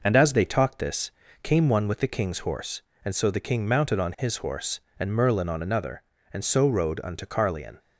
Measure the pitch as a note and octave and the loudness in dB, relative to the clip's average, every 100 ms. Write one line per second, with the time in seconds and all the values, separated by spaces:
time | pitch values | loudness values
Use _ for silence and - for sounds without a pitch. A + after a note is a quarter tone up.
0 | G2+ B2 D3 B2+ - - C3 - C#2+ - | 4 6 6 4 2 2 2 0 -6 -4
1 | - _ _ - - D#3+ D#3 G#2+ G#2 G2+ | -8 _ _ -14 0 2 4 4 2 0
2 | C3 - F#2+ E2+ - C#2+ - - _ _ | -2 -2 -4 -4 -6 -6 -8 -12 _ _
3 | G2+ - G#2+ F#2+ - A#2+ G#2 B2+ D3+ G2+ | -6 0 0 0 -2 -2 0 0 2 0
4 | F2 E2 B2 - D2 C#2+ - - _ _ | -2 -4 -4 -4 -6 -6 -6 -8 _ _
5 | G2 G#2+ B2+ G#2 F2 D#2+ E2+ A2 C2+ - | -2 2 2 2 0 -4 -2 -2 -4 -10
6 | _ _ _ G2+ - C3+ C#3+ G#2+ D#2+ D#2+ | _ _ _ -6 0 2 2 2 0 -2
7 | - E2+ - - G#2 D#2+ A#1 A#1 _ | -8 -10 -6 0 0 -2 -10 -18 _